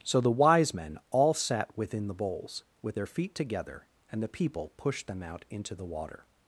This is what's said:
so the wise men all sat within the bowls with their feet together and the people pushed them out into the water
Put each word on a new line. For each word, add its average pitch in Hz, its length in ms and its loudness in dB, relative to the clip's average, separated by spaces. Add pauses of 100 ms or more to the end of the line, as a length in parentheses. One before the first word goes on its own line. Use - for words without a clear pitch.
so - 160 2
the 120 120 4
wise 151 420 6
men 78 240 -8 (120)
all 139 240 6
sat - 440 -2
within 107 300 -4
the 101 60 -6
bowls 92 500 -6 (180)
with 107 140 -6
their 101 120 -2
feet - 280 -6
together 87 520 -6 (240)
and 110 120 -4
the 110 60 -4
people - 480 -4
pushed - 300 -4
them 92 160 -8
out 85 260 -12
into 104 260 -10
the 90 100 -10
water 80 400 -10 (240)